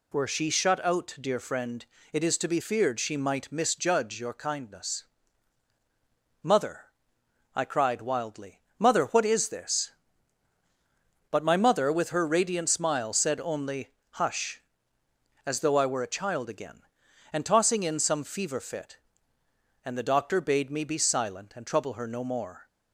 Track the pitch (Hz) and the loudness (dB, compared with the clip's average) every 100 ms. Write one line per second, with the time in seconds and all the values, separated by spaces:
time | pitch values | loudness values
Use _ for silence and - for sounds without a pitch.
0 | _ 147 131 - 156 - 190 185 175 175 | _ -2 -2 -2 0 2 2 2 0 -2
1 | - - 135 123 - 131 120 120 - _ | -4 -8 -4 -4 -2 -4 -4 -10 -14 _
2 | - 156 165 - 170 165 - 220 170 117 | -6 -2 0 0 0 -2 0 2 2 0
3 | - 151 139 139 - 147 156 - 175 175 | -4 -2 -2 -2 -4 -4 -2 -2 0 0
4 | 107 107 120 - 151 147 117 95 - - | -2 -8 -10 -6 -6 -6 -8 -12 -8 -8
5 | - _ _ _ _ _ _ _ _ _ | -10 _ _ _ _ _ _ _ _ _
6 | _ _ _ _ 151 208 113 82 - _ | _ _ _ _ 4 4 4 -10 -20 _
7 | _ _ _ _ _ - 127 151 135 117 | _ _ _ _ _ -6 -2 2 2 0
8 | 113 127 113 104 98 _ _ _ 220 208 | -2 -2 -4 -10 -16 _ _ _ 4 6
9 | 131 226 214 220 - 98 85 - - _ | 6 4 4 2 0 -6 -4 -4 -4 _
10 | _ _ _ _ _ _ _ _ _ _ | _ _ _ _ _ _ _ _ _ _
11 | _ _ _ 151 156 175 240 233 135 165 | _ _ _ 0 4 6 6 4 2 2
12 | 165 170 160 165 185 175 165 - 165 139 | 2 0 2 2 2 -2 0 0 0 0
13 | 110 - 160 147 156 147 139 139 123 _ | 0 0 0 0 -2 -4 -4 -6 -8 _
14 | _ - 160 - - - _ _ _ _ | _ -2 -2 -2 -8 -10 _ _ _ _
15 | _ _ _ _ - 131 151 143 135 131 | _ _ _ _ -6 0 4 4 4 0
16 | 120 - 196 160 117 107 90 - _ _ | -4 -4 -4 -4 -6 -12 -14 -18 _ _
17 | _ _ - 156 - 214 214 226 175 156 | _ _ -6 -6 4 6 6 2 0 0
18 | - 151 135 - 185 127 - 107 - - | 0 0 -2 -6 -4 -6 -6 -10 -10 -20
19 | _ _ _ _ _ _ _ _ 131 123 | _ _ _ _ _ _ _ _ -8 -6
20 | 120 139 - 190 147 143 135 151 151 156 | 2 0 2 -2 2 0 0 -6 -6 -2
21 | - 139 110 95 104 123 113 156 139 110 | 0 0 -2 -8 -16 -16 0 0 0 -6
22 | 117 120 127 127 95 90 - _ _ | -6 -6 -4 -4 -6 -12 -20 _ _